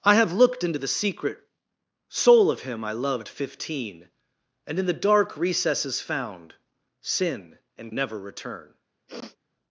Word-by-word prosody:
I 205 +1 +8
have 220 -6 +4
looked 250 +4 +4
into 165 -4 -1
the 135 - -6
secret 200 - -1 0.7
Soul 475 -4 +7
of - - -2
him 120 -4 -7
I 110 - -4
loved 120 -1 -3
fifteen 125 - -7 0.6
And 160 +5 -4
in 190 - -1
the 175 - -1
dark 205 -5 +3
recesses 175 +2 0
found 85 -3 -6 0.5
Sin - - -3 0.2
and 115 -1 -13
never 115 -4 -3
return. 100 0 -12
145 Hz, 135 wpm, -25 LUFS, -, 0.7 s, I